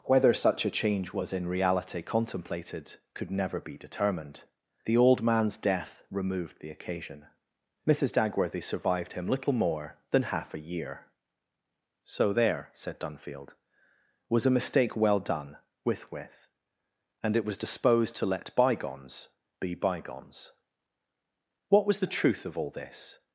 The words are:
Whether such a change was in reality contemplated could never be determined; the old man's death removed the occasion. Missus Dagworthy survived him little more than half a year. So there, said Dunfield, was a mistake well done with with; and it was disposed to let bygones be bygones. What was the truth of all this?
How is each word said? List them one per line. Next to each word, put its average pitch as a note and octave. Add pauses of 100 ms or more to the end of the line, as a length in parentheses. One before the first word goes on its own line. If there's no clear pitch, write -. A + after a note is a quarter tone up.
Whether B2+
such -
a G#2+
change G2+
was F#2
in F2+
reality F#2
contemplated F2 (180)
could F2+
never F#2
be D2
determined; E2+ (400)
the A2+
old B2
man's A2+
death -
removed F#2+
the D#2
occasion. D2+ (580)
Missus D3
Dagworthy G2
survived F2+
him F2+
little C3+
more D#2+ (120)
than E3
half E2+
a D#2
year. D#2 (960)
So G#2
there, G2
said -
Dunfield, C#2+ (760)
was A#2
a B2+
mistake B2
well G#2
done D2+ (260)
with -
with; - (720)
and G#2+
it A2
was G#2
disposed A#2
to -
let F#2
bygones D#2 (300)
be F2+
bygones. C#2+ (1160)
What G3+
was G3+
the -
truth -
of E2+
all D2+
this? - (140)